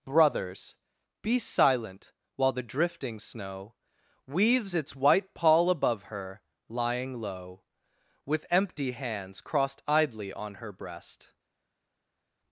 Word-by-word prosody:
Brothers, 135 - +2 0.4
be 230 +4 +2
silent 120 - +3 0.2
while 135 0 +3
the 125 0 -5
drifting 135 -2 -2
snow 100 0 -6 0.5
Weaves 205 - +3
its 155 -4 -2
white 145 +8 +3
pall 165 +2 +5
above 120 - +1
her, 95 -1 -9 0.3
lying 120 +2 -2
low 95 -2 -8 0.6
With 155 +2 -2
empty 175 -8 +1
hands 105 -7 -5
crossed 135 -2 -1
idly 130 -10 +1
on 105 -1 -8
her 110 0 -9
breast. 95 - -12
130 Hz, 110 wpm, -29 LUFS, 105-155 Hz, 0.6 s, pall